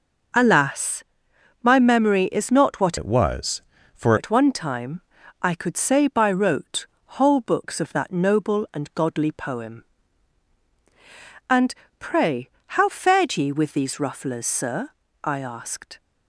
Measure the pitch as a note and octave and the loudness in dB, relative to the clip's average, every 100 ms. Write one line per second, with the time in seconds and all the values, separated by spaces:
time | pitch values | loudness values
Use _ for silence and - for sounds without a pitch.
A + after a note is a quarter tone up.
0 | _ _ _ A#3+ B3 D#3+ C#3 - - - | _ _ _ 2 6 4 2 -4 -8 -10
1 | - _ _ _ _ _ A#3+ C4 B3 A#3 | -14 _ _ _ _ _ 2 4 6 4
2 | G#3+ G3 F#3+ - - B3+ C#4+ - F#3 - | 2 2 0 -2 2 4 4 2 -2 -2
3 | - A#2+ E2 B1+ - - _ _ _ _ | -2 0 0 -2 -6 -10 _ _ _ _
4 | A#2 A2 - A3+ C#4+ - D#3+ A#2+ B2 E3 | 2 2 2 2 2 0 -6 -6 -8 -12
5 | _ _ - _ F3+ E3 F3 - - C4+ | _ _ -20 _ -4 -2 -6 -4 0 2
6 | C#4+ - G#3+ F#3 G3+ C#3+ - - - _ | 2 2 0 2 0 0 -4 -10 -10 _
7 | _ - C#4 C#4 - E3+ - - D#3 D3+ | _ 0 2 2 0 -4 -4 -8 -4 -4
8 | - F3+ F#3+ G#3+ G#3 G#3 G#3+ D3+ D3 - | 0 2 4 2 0 -4 -4 -8 -8 -2
9 | D#3+ D#3 D3+ - - A#2+ A2+ A2+ _ _ | -2 0 -2 -4 -8 -8 -10 -14 _ _
10 | _ _ _ _ _ _ _ _ _ _ | _ _ _ _ _ _ _ _ _ _
11 | - - - - - B3+ B3+ - _ _ | -20 -20 -20 -20 0 2 2 -4 _ _
12 | - E4 F#3+ B2 C3 _ _ - G4 - | -2 0 2 -2 -8 _ _ 0 0 0
13 | F#4 F#4+ E4 - C#3 C#3 D3+ D3 C3+ - | 2 2 2 0 -2 0 -2 -2 -4 -4
14 | C#3 - C#3 A#2+ - - C3 C#3+ C#4 _ | -6 -6 -8 -6 -6 -4 -4 -6 -8 _
15 | _ _ - C#3 C3 A#2 - - - - | _ _ -6 -6 -8 -12 -12 -14 -14 -20
16 | _ _ | _ _